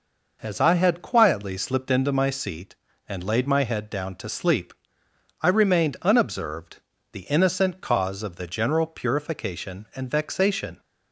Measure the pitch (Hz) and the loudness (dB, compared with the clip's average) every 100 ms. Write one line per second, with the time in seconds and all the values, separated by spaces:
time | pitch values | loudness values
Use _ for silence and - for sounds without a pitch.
0 | _ _ _ _ 113 101 143 175 180 175 | _ _ _ _ -10 2 2 4 2 0
1 | - 233 208 107 101 95 - 127 - 131 | 0 6 6 4 -4 -6 -2 -2 2 2
2 | 135 135 135 135 - 82 87 - _ _ | 2 2 0 -2 -6 -8 -10 -18 _ _
3 | - 98 92 117 131 143 123 110 107 101 | -8 -6 0 0 2 0 0 -4 -4 -6
4 | 95 95 107 - 175 123 - - _ _ | -6 -8 -10 -2 0 0 -2 -20 _ _
5 | _ _ _ _ 165 202 202 175 160 - | _ _ _ _ 0 4 4 4 2 0
6 | 175 240 131 - 78 80 80 - _ _ | 2 2 2 -4 -6 -6 -12 -20 _ _
7 | _ 101 - 147 185 - 190 180 - 110 | _ -14 0 2 2 2 -2 -2 -2 0
8 | 92 98 107 87 90 - 117 160 160 - | 0 -4 -8 -6 -8 -2 0 0 -2 -2
9 | 120 143 - 156 104 85 - 92 107 - | -2 -2 -4 -6 -6 -6 -8 -10 -10 -8
10 | 127 151 - - 196 - 90 82 _ _ | -2 -2 -2 0 0 0 -8 -12 _ _
11 | _ | _